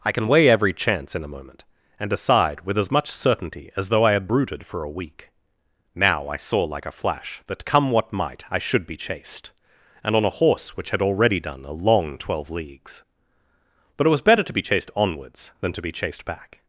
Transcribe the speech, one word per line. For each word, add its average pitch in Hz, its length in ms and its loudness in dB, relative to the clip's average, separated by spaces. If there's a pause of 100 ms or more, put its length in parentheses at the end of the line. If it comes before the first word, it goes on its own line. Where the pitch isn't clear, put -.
I 107 80 0
can 110 160 -2
weigh 147 220 6
every 101 240 4
chance 87 420 -2
in 80 80 -4
a 73 100 -10
moment, 67 300 -16 (360)
and 104 100 -6
decide 98 520 2
with 98 160 -4
as 101 120 -2
much 147 220 0
certainty - 640 -2
as 95 140 -4
though 110 140 4
I 107 100 4
had 98 140 -2
brooded 117 400 -2
for 87 160 -8
a 73 80 -6
week. 82 420 -12 (640)
Now 82 360 2
I 73 80 -6
saw 101 260 0
like 73 220 -6
a 73 60 -8
flash - 560 -6
that, - 180 -8
come 143 260 2
what 113 220 0
might, 80 360 -4
I 95 100 -2
should 98 260 -2
be 82 100 -10
chased, - 560 -10 (500)
and 110 140 0
on 110 80 6
a 98 140 0
horse - 400 2
which - 140 -8
had 98 100 0
already 98 400 2
done 69 240 -10
a 71 80 -10
long 85 440 2
twelve 76 320 -6
leagues. 78 540 -10 (920)
But 143 100 2
it 160 40 4
was 147 100 0
better 214 220 6
to 113 100 -8
be 104 80 -2
chased - 340 -2
onwards 80 640 -2
than 87 140 -4
to 85 80 -8
be 82 100 -8
chased - 320 -6
back. - 340 -12 (100)